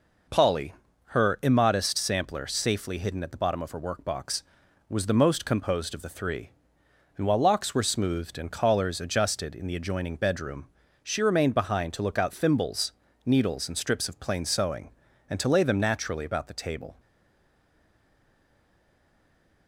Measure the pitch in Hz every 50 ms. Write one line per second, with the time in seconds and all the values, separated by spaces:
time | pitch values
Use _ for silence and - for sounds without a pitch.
0 | _ _ _ _ _ _ - - 151 113 90 78 69 73 - _ _ _ _ _
1 | _ _ - 123 110 101 92 - - 139 127 120 117 113 101 98 95 - - -
2 | - - 101 92 87 - 85 73 67 - - - - 120 104 98 - 95 92 85
3 | 92 104 90 92 85 80 - - 101 87 82 87 82 76 - 82 76 90 87 -
4 | - - 78 65 - - - - _ _ _ _ _ _ _ _ _ _ 107 107
5 | 95 101 107 113 139 170 151 - - - 127 104 - - 90 85 80 - - -
6 | - 82 - - 98 90 80 60 - - _ _ _ _ _ _ _ _ _ _
7 | _ _ _ - 98 101 104 110 143 185 208 202 - - - 127 110 - - 117
8 | 101 90 85 85 85 - - 78 82 82 - - - 113 110 101 95 92 82 -
9 | 90 87 - 113 107 98 - - 85 76 - - 92 90 87 85 82 95 92 92
10 | 90 85 82 78 110 98 90 80 80 69 69 69 67 _ _ _ _ _ _ _
11 | _ - - 208 214 214 190 165 151 139 113 120 107 - 107 95 87 82 - -
12 | 104 98 - - 92 85 - - - 160 151 113 90 65 53 - - - _ _
13 | _ _ _ _ _ 120 131 135 113 95 73 69 - - 82 - - - 113 -
14 | - - 85 _ - - 98 87 82 - - - 98 87 73 57 73 - - _
15 | _ _ _ _ _ _ 107 98 - 131 151 190 180 131 104 98 107 110 110 -
16 | - - 87 80 76 - - 80 - - - - - 87 80 76 - - - -
17 | _ _ _ _ _ _ _ _ _ _ _ _ _ _ _ _ _ _ _ _
18 | _ _ _ _ _ _ _ _ _ _ _ _ _ _ _ _ _ _ _ _
19 | _ _ _ _ _ _ _ _ _ _ _ _ _